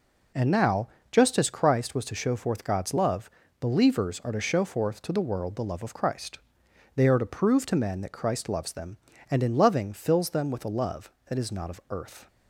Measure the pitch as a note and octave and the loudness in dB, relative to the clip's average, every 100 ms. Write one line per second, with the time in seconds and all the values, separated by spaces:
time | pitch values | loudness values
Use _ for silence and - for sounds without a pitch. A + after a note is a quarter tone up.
0 | _ _ _ C3+ B2+ G#3 C3 G2 A#2+ _ | _ _ _ -2 2 4 2 2 -4 _
1 | _ - B3+ - D3+ - D#3 A#2+ A#2 C3 | _ 4 6 4 -2 2 4 4 0 -6
2 | - G2+ C3 A#2+ B2 A2 - G2 F#2 D3+ | -6 -4 -2 -2 -2 -4 -2 -2 0 0
3 | F3+ F#2 - _ _ _ A#2+ C#3 C4 B3 | 0 0 -8 _ _ _ -2 4 4 4
4 | F2+ F2 B2 G#2+ - E3+ F#3+ A#2+ G#2+ G#2 | -2 -4 -4 -4 0 0 0 -2 -2 -4
5 | - F3+ D#3 F#2+ F2+ G#2+ A2 F2 A2+ - | -4 -4 -2 -2 -4 -4 -6 -6 -8 -2
6 | F3 - - - _ _ _ _ _ - | -2 -2 -14 -18 _ _ _ _ _ 2
7 | C3 B2+ A#2 - G3+ C4 - E3+ G#2+ F#2 | 4 4 0 0 2 2 2 0 0 -4
8 | G2+ - A#2 B2 - F2+ F2 - E2+ G#2+ | -8 -4 -4 -4 -4 -4 -4 -10 -12 -14
9 | _ - - C3+ A#2+ A#2+ A3 D3+ G2+ G#2 | _ -20 -2 0 2 4 4 2 -4 -6
10 | - E3+ F3 D#3 C#3+ A#2+ G#2+ A2 A#2+ D2+ | 0 0 0 -4 -4 -4 -4 -4 -4 -6
11 | - _ _ B2+ A2 G2 E2+ E2+ _ F#2+ | -16 _ _ -6 -4 -6 -8 -12 _ -10
12 | E2+ - - _ | -10 -18 -20 _